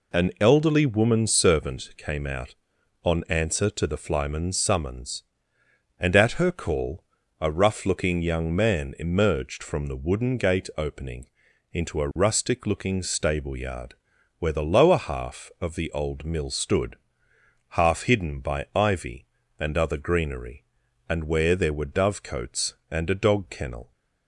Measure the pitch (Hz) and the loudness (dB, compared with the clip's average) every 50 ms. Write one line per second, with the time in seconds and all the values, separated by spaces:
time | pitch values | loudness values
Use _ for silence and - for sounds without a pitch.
0 | _ _ - 90 90 92 - _ 104 110 139 151 151 160 151 156 151 135 101 107 | _ _ 0 0 0 0 0 _ 6 6 6 6 4 4 2 4 2 2 2 2
1 | 110 117 117 110 110 107 - - - 95 82 76 71 69 65 - - - - - | 2 4 4 2 2 2 2 4 4 4 4 4 0 -4 -8 -8 -12 -16 -18 -14
2 | - - 76 71 71 71 67 64 62 - - _ _ _ _ _ _ _ _ _ | -8 -6 -6 -6 -4 -6 -6 -8 -10 -12 -16 _ _ _ _ _ _ _ _ _
3 | _ 90 85 85 - - - 80 80 82 - - 101 104 - - - 73 76 - | _ 2 2 2 0 0 0 0 0 -2 -2 0 0 -2 0 -2 -2 -2 -2 -8
4 | - - 82 73 71 71 73 78 85 92 92 - - - 104 87 76 65 62 62 | -4 -4 -2 -2 -2 -2 -4 -4 -4 -2 -2 -2 0 0 0 0 0 -6 -10 -12
5 | 64 - - - _ _ _ _ _ _ _ _ _ _ _ _ _ _ _ _ | -12 -12 -12 -12 _ _ _ _ _ _ _ _ _ _ _ _ _ _ _ _
6 | 90 90 90 101 107 117 - - 170 180 - - - - 78 65 64 64 80 - | 0 6 6 6 6 6 2 0 0 0 0 -4 -4 -2 -2 -2 -2 -4 -6 -10
7 | _ _ _ _ _ _ _ _ 82 80 76 85 98 107 - - - 98 90 - | _ _ _ _ _ _ _ _ -4 -2 2 4 2 2 2 0 -2 -2 0 0
8 | - 92 87 87 85 85 82 82 82 82 85 92 107 117 101 78 69 67 - - | 0 0 0 0 0 0 0 0 0 0 0 2 2 2 2 0 -2 -6 -8 -6
9 | - 85 87 95 107 104 82 67 65 - - - - - - 76 73 71 67 65 | -4 0 2 4 4 4 2 0 -4 -8 -12 -14 -10 -6 -6 -4 -4 -4 -6 -4
10 | 67 82 95 107 120 127 131 117 - 95 92 95 - - - - 78 73 - - | 0 0 0 0 0 -2 -2 0 0 0 0 0 -2 -6 -8 -6 -6 -6 -6 -8
11 | 67 65 62 62 67 _ _ _ _ _ _ _ _ _ - 90 82 - - 78 | -10 -10 -10 -12 -14 _ _ _ _ _ _ _ _ _ -4 -4 -4 -2 -2 -2
12 | 73 71 - 78 95 110 - - - - 127 - - 107 98 - - 95 95 92 | -2 -2 0 2 2 2 2 0 0 -2 -2 -2 0 -4 -4 -2 -2 -4 -2 -2
13 | 85 - - - - 78 78 76 67 69 67 64 64 64 64 62 62 62 - _ | -4 -4 -6 -2 0 0 0 0 -4 -6 -8 -8 -8 -8 -8 -10 -12 -14 -18 _
14 | _ _ _ _ _ _ _ _ - 80 76 78 76 78 90 120 151 175 180 139 | _ _ _ _ _ _ _ _ -4 -2 -2 -2 -2 4 6 6 8 8 6 2
15 | - - 71 64 62 62 - - - - - _ 90 82 76 - 85 - - 71 | 0 -6 -6 -6 -6 -8 -10 -14 -20 -20 -10 _ -8 -6 -4 -4 -4 -4 -2 -4
16 | 73 71 71 69 73 82 82 78 71 67 - - - - 107 76 60 58 - _ | -4 -4 -4 -6 -6 -4 -4 -4 -4 -4 -6 -6 -2 0 0 0 0 -2 -8 _
17 | _ _ _ _ _ _ _ _ _ _ _ _ _ _ - - 85 82 82 - | _ _ _ _ _ _ _ _ _ _ _ _ _ _ 0 4 4 4 4 2
18 | - - 123 107 90 76 71 69 67 73 71 71 - _ _ 98 104 107 98 82 | 2 2 2 2 2 -6 -6 -6 -6 -4 -4 -4 -6 _ _ 2 2 2 2 0
19 | - 64 58 - _ _ _ _ _ _ _ _ 78 76 76 82 80 78 80 71 | -4 -10 -12 -12 _ _ _ _ _ _ _ _ -4 -2 0 0 0 0 -2 -6
20 | - - 87 87 80 71 67 62 62 60 65 - _ _ _ _ _ _ _ _ | -2 0 0 0 0 -2 -6 -8 -10 -12 -16 -18 _ _ _ _ _ _ _ _
21 | _ - 82 82 78 73 80 80 80 82 90 92 92 78 73 73 73 71 - 92 | _ -4 -4 -2 0 0 2 2 4 4 4 4 2 0 0 -2 -6 -2 0 2
22 | 95 104 101 - - - - 64 60 - _ - - - - _ _ _ 78 80 | 2 2 0 -2 -10 -8 -8 -8 -8 -6 _ -6 -6 -6 -8 _ _ _ -4 -4
23 | 82 80 95 98 - 107 104 104 90 - - - 78 65 60 58 57 _ _ _ | -2 -2 -2 2 4 2 2 2 -2 -10 -10 -8 -8 -8 -8 -12 -14 _ _ _
24 | _ _ _ _ _ | _ _ _ _ _